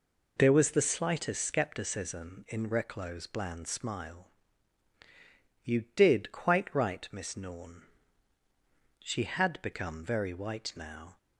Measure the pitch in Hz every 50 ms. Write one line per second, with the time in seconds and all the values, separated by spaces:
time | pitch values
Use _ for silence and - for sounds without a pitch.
0 | _ _ _ _ _ _ _ - 135 135 139 156 143 - - 151 - - - -
1 | 170 170 170 160 - - 101 - - - - 156 147 - - - 104 - - 110
2 | 90 - - 85 82 85 92 101 - - 120 110 110 107 110 113 - - - 104
3 | 92 87 87 85 - - - 113 101 87 82 85 82 - - - - 117 104 92
4 | 85 82 85 90 92 _ _ _ _ _ _ _ _ _ _ _ _ _ _ _
5 | - - - - - - - _ _ _ _ _ _ - 120 117 107 _ _ -
6 | 202 180 127 101 - - - - - - - 185 196 - - 147 120 98 90 -
7 | - - - 98 92 - - 101 95 92 87 85 85 82 85 87 80 - _ _
8 | _ _ _ _ _ _ _ _ _ _ _ _ _ _ _ _ _ _ _ _
9 | - - - 127 110 - - - 185 180 147 - - 104 - - 98 85 78 80
10 | 80 85 120 107 101 92 87 87 98 107 110 110 _ - - 85 80 78 78 78
11 | 80 92 - _ _ _ _